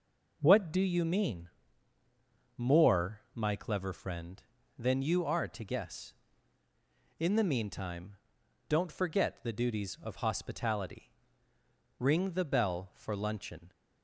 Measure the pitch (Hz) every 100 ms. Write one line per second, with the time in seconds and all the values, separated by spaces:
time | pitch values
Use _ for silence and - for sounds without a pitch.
0 | _ _ _ _ 147 208 180 170 190 175
1 | 165 190 185 87 87 _ _ _ _ _
2 | _ _ _ _ _ - 120 151 143 90
3 | 90 107 _ 117 107 104 - 101 95 87
4 | 95 87 85 92 _ _ _ - 120 131
5 | 139 180 147 165 110 - 104 120 87 -
6 | - _ _ _ _ _ _ _ _ _
7 | _ _ 170 214 202 127 104 - 92 87
8 | 90 101 _ _ _ _ _ 151 180 -
9 | 175 196 139 - 117 107 120 110 98 -
10 | 113 - 113 104 - - 117 107 92 -
11 | - _ _ _ _ _ _ _ _ _
12 | 127 165 190 175 156 135 101 90 95 -
13 | - 104 104 107 - 80 87 _ _ _